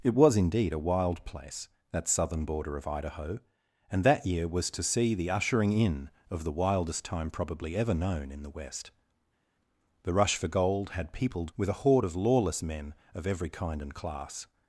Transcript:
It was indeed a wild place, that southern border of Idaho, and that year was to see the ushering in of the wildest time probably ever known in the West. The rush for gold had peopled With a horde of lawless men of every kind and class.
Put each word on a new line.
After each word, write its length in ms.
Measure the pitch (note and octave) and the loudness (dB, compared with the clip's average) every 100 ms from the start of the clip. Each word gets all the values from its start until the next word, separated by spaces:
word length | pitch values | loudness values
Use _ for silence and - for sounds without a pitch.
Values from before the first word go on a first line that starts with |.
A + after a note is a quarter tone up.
It 120 | C3 | 4
was 200 | A#2 D3+ | 8 8
indeed 380 | G#2+ F2 A2+ F#2+ | 8 4 4 0
a 60 | D#2 | 0
wild 440 | D#2+ F2+ F2+ E2+ | 0 2 2 -2
place, 440 | - D2+ C#2 - - _ _ | -8 -14 -12 -14 -14 _ _
that 160 | E2+ - | -6 0
southern 360 | - E2 D#2+ | 0 0 -2
border 320 | D#2 D#2 D2+ | -2 -4 -4
of 120 | C#2+ D2+ | -6 -4
Idaho, 520 | D2 D2+ D#2+ D#2 G#2+ _ _ _ _ _ | -6 -6 -8 -8 -8 _ _ _ _ _
and 120 | G2+ | 4
that 220 | G#2+ D3 | 4 4
year 220 | G2 F2 E2+ | 2 0 0
was 240 | F2+ - | -2 -2
to 100 | - | -4
see 320 | F2+ A#2+ A#2 | -2 0 0
the 160 | G2+ E2+ | 0 -2
ushering 420 | G2+ - B2 G#2 | -2 0 2 4
in 380 | G#2+ A2 C#2+ C#2 _ _ | 4 4 2 -6 _ _
of 120 | E2 | -4
the 80 | D#2 | -4
wildest 540 | D2+ F#2 F#2+ E2+ E2 | 0 2 2 0 -4
time 240 | - F2 D#2+ | -6 -4 -4
probably 460 | - F2 D#2+ E2 | -4 -6 -4 -4
ever 180 | F2+ A#2 | -2 0
known 380 | E2+ F#2 E2 C#2 | 0 0 -2 -4
in 100 | C#2+ | -10
the 80 | D2 | -12
West. 400 | D#2 C#2 - - _ _ _ _ _ _ _ _ _ _ _ | -12 -10 -10 -14 _ _ _ _ _ _ _ _ _ _ _
The 120 | F#2+ | 0
rush 220 | F2+ G2+ - | 4 4 2
for 120 | F2 | 0
gold 440 | G2 F#2 G2 G2 | 2 2 2 -4
had 200 | - D#2+ | -6 -8
peopled 420 | - B2+ F2 E2 - | -2 -2 -2 -6 -2
With 140 | G2 | -2
a 100 | G2+ | 2
horde 260 | C#3 C3 | 4 4
of 120 | G2 E2+ | 4 0
lawless 480 | G#2+ B2+ F#2 - | 2 4 2 -2
men 320 | D#2+ D#2 D2 - _ | -6 -6 -10 -14 _
of 140 | - F#2 | -6 -4
every 220 | F#2 E2 | -4 -4
kind 340 | - F2 D2+ | -4 -4 -4
and 100 | D2 | -8
class. 540 | - E2+ D2 C#2+ - - _ | -8 -8 -8 -10 -12 -16 _